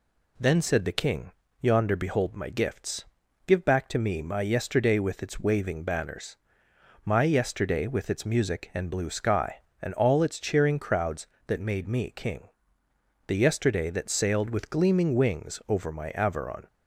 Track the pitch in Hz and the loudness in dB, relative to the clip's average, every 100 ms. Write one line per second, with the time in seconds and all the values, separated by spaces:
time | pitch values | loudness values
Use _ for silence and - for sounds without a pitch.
0 | _ _ _ _ 123 165 - 123 90 - | _ _ _ _ 4 4 4 2 2 -2
1 | 151 78 - _ _ _ 123 113 110 95 | -2 -4 -8 _ _ _ 2 4 2 0
2 | 92 107 92 110 76 - 101 - - - | 0 0 -2 -4 -6 -2 -2 -2 -10 -10
3 | - _ _ _ - 185 160 131 - 127 | -12 _ _ _ 2 2 4 2 2 -2
4 | 110 82 78 101 101 117 - 135 113 107 | 0 -2 -4 -4 0 0 2 2 4 2
5 | 98 - 95 - 101 107 95 80 90 82 | 0 -4 -10 -4 0 0 0 -4 -4 -4
6 | 76 - - - _ _ _ _ _ - | -4 -12 -14 -20 _ _ _ _ _ -10
7 | - 107 156 139 120 - 98 82 90 117 | 0 2 4 2 0 -2 0 0 0 -2
8 | - 101 104 117 95 82 - 90 90 92 | -2 -4 0 0 0 -4 -6 -6 -4 -4
9 | 82 - - 98 58 - _ _ 95 92 | -4 -4 0 2 0 -6 _ _ -8 2
10 | 120 143 165 - - 147 147 147 - 92 | 4 4 0 -4 0 2 2 0 -2 -2
11 | 82 80 - _ - 95 104 98 90 123 | -2 -6 -12 _ -6 -4 -2 -4 -2 -4
12 | 101 - 120 69 - _ _ _ _ _ | -4 -6 -8 -8 -14 _ _ _ _ _
13 | _ _ - 98 135 - 139 101 80 90 | _ _ -4 2 4 4 0 0 -2 -4
14 | - - 101 104 107 110 - 156 185 185 | -4 -2 0 0 0 -4 -4 0 2 4
15 | 170 120 131 78 - - - 101 82 78 | 2 4 2 0 -10 -14 -2 -2 -2 -6
16 | 78 - 104 80 62 - - _ | -8 0 0 0 -6 -10 -14 _